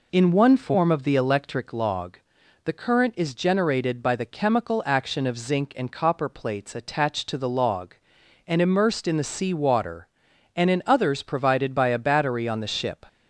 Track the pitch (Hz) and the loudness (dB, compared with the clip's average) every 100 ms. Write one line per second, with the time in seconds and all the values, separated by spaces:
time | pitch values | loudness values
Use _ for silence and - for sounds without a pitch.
0 | _ 185 180 180 247 262 - 202 170 156 | _ 4 4 6 6 4 2 2 2 2
1 | 135 139 127 139 - 135 - 117 110 92 | 2 2 2 0 -2 -8 -6 -4 -2 -2
2 | 90 - _ _ _ _ - 160 - 240 | -6 -14 _ _ _ _ -8 -6 0 2
3 | 247 202 156 123 180 196 170 131 127 120 | 2 -2 -6 -2 0 2 2 0 -2 -2
4 | 123 120 117 - 208 233 - 226 139 135 | -2 -2 -4 -2 0 0 0 -4 0 -2
5 | - - 131 117 117 143 139 - 127 - | -2 -4 -4 -4 -4 -2 -2 -6 -10 -2
6 | 160 165 143 - 117 104 - 120 - - | -2 0 -6 -6 -6 -6 -8 -14 -8 -2
7 | 151 - - 139 127 127 123 95 92 - | -2 -2 -8 -6 -4 0 0 0 -8 -20
8 | _ _ _ _ - 170 180 190 220 - | _ _ _ _ -4 0 2 2 0 0
9 | 180 160 139 - 190 165 143 120 87 85 | -2 -2 -4 -4 -4 0 2 0 -2 -12
10 | - _ _ _ _ - 180 185 190 262 | -18 _ _ _ _ -2 2 2 2 2
11 | 175 139 - 135 135 131 135 135 127 120 | 2 -2 -4 -2 0 2 0 0 0 0
12 | 127 147 143 120 117 110 107 - 107 - | 2 2 2 -2 -4 -4 -4 -6 -6 -8
13 | - _ | -18 _